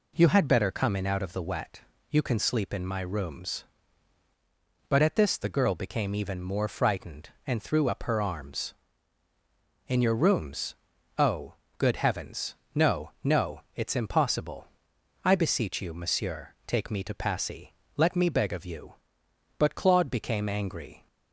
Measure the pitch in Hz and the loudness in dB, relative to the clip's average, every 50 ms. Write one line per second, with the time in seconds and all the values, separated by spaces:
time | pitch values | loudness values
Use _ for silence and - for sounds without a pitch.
0 | _ _ _ - 165 151 151 202 160 127 135 117 107 95 - - 135 120 98 98 | _ _ _ 6 6 8 8 6 6 6 4 4 4 2 0 0 0 2 2 0
1 | 92 95 98 95 95 87 - 92 85 90 90 80 - - - - - _ _ _ | 0 0 0 0 -2 -2 -4 -4 -4 -2 -4 -4 -6 -10 -16 -20 -20 _ _ _
2 | _ _ - 151 - - 120 107 - - - 117 101 _ - 92 90 92 95 95 | _ _ 0 0 2 2 0 0 0 0 0 0 -2 _ -4 -4 -4 -4 -4 -4
3 | 92 90 98 107 95 85 71 - 92 - - - - _ _ _ _ _ _ _ | -4 -2 -2 -2 -2 -4 -6 -8 -8 -8 -10 -10 -12 _ _ _ _ _ _ _
4 | _ _ _ _ _ _ _ _ _ _ _ _ _ _ _ _ _ _ 143 139 | _ _ _ _ _ _ _ _ _ _ _ _ _ _ _ _ _ _ 2 4
5 | 151 160 _ - 214 196 - - - 104 - 139 131 110 92 82 101 - - 117 | 4 4 _ 2 2 2 2 -4 -4 -2 0 0 0 0 0 -2 -6 -4 -2 -4
6 | 104 98 101 104 101 95 95 90 90 92 98 104 107 107 - - 131 110 101 95 | -2 -2 -2 -2 -2 -4 -4 -6 -4 -4 -2 -2 -2 -2 0 2 2 2 2 0
7 | - 87 73 73 - - - _ _ - 123 107 - - 156 156 147 127 98 - | -6 -12 -14 -14 -16 -18 -20 _ _ -4 -4 -4 -2 0 2 2 2 2 0 -2
8 | - - 117 110 104 98 85 78 71 71 71 - - - - _ _ _ _ _ | -2 -2 0 0 0 0 -2 -4 -8 -10 -10 -10 -10 -10 -12 _ _ _ _ _
9 | _ _ _ _ _ _ _ _ _ _ _ _ _ _ _ _ _ - 127 127 | _ _ _ _ _ _ _ _ _ _ _ _ _ _ _ _ _ -2 0 2
10 | 123 113 113 113 143 190 202 110 80 69 67 - - - - _ _ _ _ _ | 2 2 2 4 4 4 2 2 -2 -6 -8 -8 -10 -10 -12 _ _ _ _ _
11 | _ _ _ - 147 127 92 78 73 69 - _ _ _ _ _ 135 127 117 - | _ _ _ 2 2 2 2 -2 -6 -12 -16 _ _ _ _ _ 0 0 2 2
12 | - 131 110 90 78 - - - - - - _ _ _ _ 151 160 135 92 76 | 0 0 0 -2 -10 -10 -10 -10 -10 -10 -12 _ _ _ _ 2 2 2 2 0
13 | 76 - _ _ - 135 156 139 95 80 76 - _ _ _ - 113 - - 131 | -6 -12 _ _ 0 2 2 2 2 0 -4 -10 _ _ _ -6 -6 -2 -2 -4
14 | 113 - - 160 147 - - 117 82 80 71 60 - _ _ _ _ _ _ _ | -4 0 2 2 2 2 -2 -4 -4 -8 -10 -10 -12 _ _ _ _ _ _ _
15 | _ _ _ _ _ 180 196 160 175 - - - 113 - - - 95 87 80 85 | _ _ _ _ _ 2 4 4 2 0 0 -2 -2 -2 -2 -6 -6 -6 -6 -6
16 | 85 - - - 110 92 80 - 69 - _ _ _ - - 113 - - 110 98 | -4 -4 -2 -2 -2 -4 -4 -6 -10 -16 _ _ _ -2 -2 -2 -2 -2 -4 -4
17 | 92 - 107 _ - 104 92 90 - - 76 71 80 - _ _ _ _ _ - | -4 -6 -8 _ -2 -2 -2 -2 -4 -8 -8 -12 -16 -20 _ _ _ _ _ 0
18 | 156 175 - 175 180 170 131 131 107 92 98 87 - 92 82 73 - - - _ | 0 2 2 2 0 2 2 0 0 0 -2 -6 -6 -8 -8 -8 -10 -16 -20 _
19 | _ _ _ _ _ _ _ _ _ _ _ _ 147 147 - - - 190 185 180 | _ _ _ _ _ _ _ _ _ _ _ _ 0 0 0 2 4 4 4 4
20 | 175 127 - 113 - - 117 104 104 104 101 104 101 95 87 85 73 - - - | 4 2 -2 -4 -2 -2 -2 0 0 -2 -2 -2 -2 -4 -4 -8 -10 -12 -16 -20
21 | _ _ _ _ _ _ | _ _ _ _ _ _